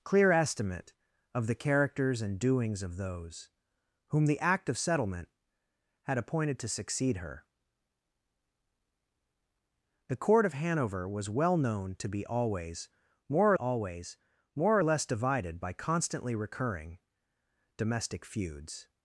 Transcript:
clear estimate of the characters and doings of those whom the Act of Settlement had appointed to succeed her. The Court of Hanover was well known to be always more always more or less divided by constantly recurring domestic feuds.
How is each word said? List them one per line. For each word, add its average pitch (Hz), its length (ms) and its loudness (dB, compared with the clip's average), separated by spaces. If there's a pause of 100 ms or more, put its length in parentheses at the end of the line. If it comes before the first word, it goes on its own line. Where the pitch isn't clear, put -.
clear 196 280 6
estimate 117 640 0 (400)
of 117 140 0
the 117 80 2
characters 139 640 2
and 101 180 -2
doings 117 440 2
of 87 140 -6
those 90 520 -8 (580)
whom 151 180 2
the 147 140 2
Act 180 280 2
of 123 100 -2
Settlement 104 520 -2 (760)
had 135 140 0
appointed 147 420 -2
to 120 80 -6
succeed 117 500 -2
her. 76 280 -10 (2750)
The 131 80 -2
Court 220 280 4
of 165 80 -2
Hanover 135 540 -2
was 101 220 -4
well 156 260 2
known 104 400 0
to - 140 -6
be 98 160 -4
always 98 640 -4 (400)
more 196 260 4
always 104 600 -4 (380)
more 202 240 4
or 190 40 4
less 156 220 2
divided 110 560 -2
by 92 140 -6
constantly 160 600 -2
recurring 101 640 -4 (800)
domestic 110 480 -2
feuds. 80 640 -8 (160)